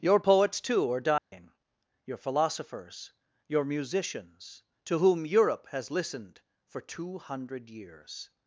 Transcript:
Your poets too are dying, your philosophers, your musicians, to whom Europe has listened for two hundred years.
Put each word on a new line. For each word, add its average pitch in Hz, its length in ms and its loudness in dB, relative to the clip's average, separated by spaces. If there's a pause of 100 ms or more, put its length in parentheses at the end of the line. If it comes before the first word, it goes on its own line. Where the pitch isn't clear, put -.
Your 190 160 6
poets 196 440 4
too 185 320 2
are 127 80 -2
dying, 123 480 -2 (560)
your 127 100 -8
philosophers, 131 960 -4 (380)
your 147 160 2
musicians, 139 960 -6 (200)
to 165 160 0
whom 170 260 4
Europe 170 460 2
has 135 180 -6
listened 135 500 -6 (280)
for 135 120 -10
two 180 380 -10
hundred 131 500 -10
years. 90 640 -16 (160)